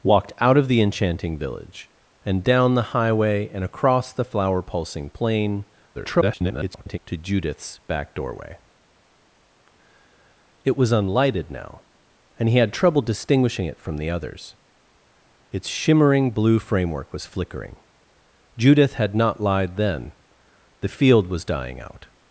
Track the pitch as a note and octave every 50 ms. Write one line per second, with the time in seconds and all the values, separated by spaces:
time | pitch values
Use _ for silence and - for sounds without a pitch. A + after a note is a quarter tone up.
0 | - F#2+ G#2+ G2 - - - - A#2 B2 C3 D3 C#3 B2+ B2+ A#2 G#2+ G#2 - -
1 | G#2+ F2+ E2 E2+ - E2+ D#2+ D2 D2 C2 A#1 G1+ G1+ - - - - _ _ _
2 | _ _ _ _ _ G#2 F#2+ F#2 F#2 B2 B2+ B2+ B2+ B2 B2 B2 A2 - - B2
3 | A2+ A2+ A2 A2 G#2+ G#2+ G#2 G2+ G#2 - - G2 F#2 F#2 - - - C3+ B2+ B2+
4 | B2 - - - A#2+ - - G#2 F#2+ F#2+ F#2 F#2 F2+ - - F2 D#2+ - - D#2+
5 | D2 C#2+ _ - A#2+ A2+ A2+ A2 G#2 G#2 G2+ G2+ G2+ _ _ _ _ _ _ -
6 | - - - F3 - G2+ - - F2+ F#2 G#2+ C2+ G2 F#2+ - - - - - F2
7 | _ - - E2 E2 F#2 G2+ G2 E2 D#2 C#2+ - - - - - _ - E2 D2+
8 | D2 - _ D#2 C#2+ B1+ A1+ G1+ - - - - _ _ _ _ _ _ _ _
9 | _ _ _ _ _ _ _ _ _ _ _ _ _ _ _ _ _ _ _ _
10 | _ _ _ _ _ _ _ _ _ _ _ _ _ C3+ B2 C3+ B2+ A2 A#2 A2
11 | G2+ F#2+ F#2+ B2 C#3 C#3 A2+ F2+ D2+ D#2+ C#2+ A#1+ G1+ - - - _ _ _ _
12 | _ _ _ _ _ _ _ - A#2 A#2 A#2 B2 A#2+ G#2 - - - F3+ D#3 D3
13 | A2+ A#2 G#2+ - - - D3 C3 B2+ A#2 - - F#2 D#2+ - _ - - D#2 D2
14 | D#2 D#2+ F2 F2 - - - - - - - _ _ _ _ _ _ _ _ _
15 | _ _ _ _ _ _ _ _ _ _ - F#2+ - - - - - D#3+ D#3 D#3
16 | D3+ C#3+ C#3 C#3 C3+ B2+ G#2+ G#2+ G#2+ A2+ A2+ A2 - - A2 F#2+ F2+ F2 D#2+ C#2
17 | - _ - D#2 - - - G2 F2 - - C2+ G1+ G1+ - _ _ _ _ _
18 | _ _ _ _ _ _ _ _ _ _ _ A#2 A2 C3+ D3 C#3+ C#3+ C3 - -
19 | A2 G2+ G2+ A2 A#2 A2 - - G#2 G2+ G2 F#2+ F#2+ F2 F2+ G2+ G#2 G#2 E2+ C#2
20 | A#1 - - _ _ _ _ _ _ _ _ _ _ _ _ _ - G2 - -
21 | C3 C3 B2 A2 F#2+ F2+ F#2 E2+ - - E2 C2+ B1+ B1+ B1+ B1 A1+ - - -
22 | - _ _ _ _ _